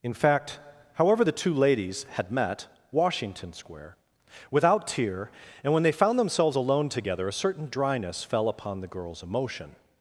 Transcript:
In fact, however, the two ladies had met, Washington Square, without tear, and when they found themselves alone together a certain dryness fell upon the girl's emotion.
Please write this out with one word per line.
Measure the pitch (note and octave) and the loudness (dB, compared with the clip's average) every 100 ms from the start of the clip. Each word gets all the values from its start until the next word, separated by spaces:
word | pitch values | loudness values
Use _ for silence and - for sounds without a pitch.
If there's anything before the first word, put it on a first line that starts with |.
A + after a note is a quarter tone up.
In | A#2+ | -6
fact, | A2+ D3+ C#3+ - - - - - | 2 4 4 -2 -16 -18 -20 -14
however, | - E3+ A3 | 2 4 6
the | G3+ | 2
two | D3+ F#3+ | 2 -2
ladies | C#3+ C#3 B2 F#2 F#2+ - | 2 4 4 -2 -8 -8
had | - F#2+ | -6 -4
met, | C3 G2 - - _ _ | -2 -2 -4 -12 _ _
Washington | C#3+ F3+ - G#2 F#2 F2 | 0 0 -2 -8 -8 -14
Square, | - - D2+ D2+ - _ _ _ - - | -14 -16 -16 -16 -20 _ _ _ -20 0
without | C#3+ E3+ G#3 G#3 | 4 4 4 0
tear, | - A2 F#2 G#2+ - - - | -2 -2 -2 -10 -14 -20 -4
and | C#3 | 2
when | D#3+ | 4
they | E3 | 4
found | D3 G3 B3 | 4 4 4
themselves | G#3 - D#3+ | 0 2 2
alone | C3+ B2+ C#3+ D3 | 2 2 2 2
together | B2 G2+ F2+ F#2+ | -2 -4 -2 -2
a | |
certain | - F#3+ F#3 D3+ | 0 -2 -2 -6
dryness | B2+ C#3 C3 F2+ F2 | -2 0 0 -4 -8
fell | - A#2 A2 | -2 0 0
upon | - G#2 F#2+ | -2 -6 -8
the | F#2 | -8
girl's | F#2 E2+ E2 | -8 -10 -12
emotion. | F2+ A2+ C3 - D2 - _ _ | -6 -4 -4 -8 -14 -20 _ _